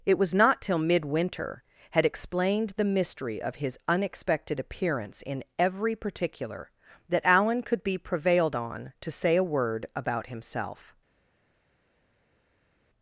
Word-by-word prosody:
It 190 - +5
was 195 -2 +2
not 220 +7 +6
till 185 -4 +1
Midwinter 165 +1 0 0.3
had - - +4
explained 205 - +1
the 210 +1 -1
mystery 175 - -1
of - - -5
his 135 -3 -4
unexpected 170 -4 0
appearance 130 - -3
in 135 -2 -7 0.2
every 195 +5 +1
particular 200 -6 -6 0.4
that 175 0 0
Allan 205 +7 +6
could 235 -1 -2
be 195 -2 -1
prevailed 175 -3 +2
on 120 +2 -7
to 160 - -6
say 165 +3 +3
a 185 - +4
word 125 -9 -1
about 115 0 -3
himself. 115 -2 -6
175 Hz, 130 wpm, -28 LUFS, 140-195 Hz, 0.4 s, not